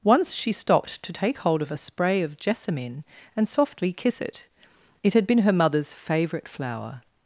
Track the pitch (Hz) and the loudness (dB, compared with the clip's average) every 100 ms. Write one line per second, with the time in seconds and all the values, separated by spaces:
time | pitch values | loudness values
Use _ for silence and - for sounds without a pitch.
0 | 202 262 359 - 226 202 - 165 - - | 6 4 4 -2 -4 -4 2 2 2 -14
1 | - 170 202 277 170 160 147 151 - - | -14 -4 -4 0 0 0 -2 -6 -10 -2
2 | 180 190 160 147 - 226 - 147 123 127 | 0 0 -2 -4 -4 -2 -4 -4 -6 -12
3 | - - - - 220 - 285 - 185 180 | -16 -20 -10 -2 0 2 0 0 -4 0
4 | 247 - - - - _ _ _ _ _ | -2 -2 -10 -10 -20 _ _ _ _ _
5 | 202 220 190 240 208 185 160 147 143 - | 2 2 4 4 4 4 4 2 -2 -10
6 | - 160 165 151 - - 131 113 110 123 | -2 0 0 -4 -10 -10 -8 -8 -10 -14
7 | _ _ | _ _